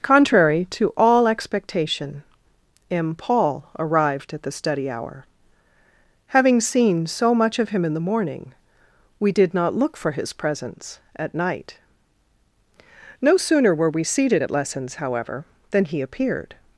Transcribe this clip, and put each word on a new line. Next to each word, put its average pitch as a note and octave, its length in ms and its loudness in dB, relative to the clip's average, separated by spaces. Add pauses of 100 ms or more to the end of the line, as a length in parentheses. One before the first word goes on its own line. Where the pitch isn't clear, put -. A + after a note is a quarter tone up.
Contrary F#3 640 4
to - 320 -2
all A#3 300 4
expectation, D#3 960 -4 (680)
M. E3 240 -2
Paul E3 520 -2 (120)
arrived D3+ 560 0
at D3+ 100 -12
the C#3 80 -6
study C#3 380 -4
hour. C3 380 -10 (1000)
Having B3+ 340 4
seen G3+ 440 2
so A#3+ 300 0
much A3 240 0
of A3 100 -2
him F#3+ 160 0
in D#3 80 -2
the D#3 60 -4
morning, E3+ 540 -4 (680)
we G#3 120 2
did F#3+ 220 4
not E3+ 220 0
look C#4 200 -2
for - 160 -4
his - 220 -6
presence - 680 -8 (160)
at - 200 -8
night. E3 420 -6 (1400)
No D#4 160 6
sooner C4 380 4
were D#3+ 140 2
we D#3+ 140 -2
seated A3 400 2
at B2+ 100 -2
lessons, C3+ 440 -4
however, B2+ 500 -6 (280)
than G3 120 2
he D3+ 160 -4
appeared. F#3+ 540 -6 (240)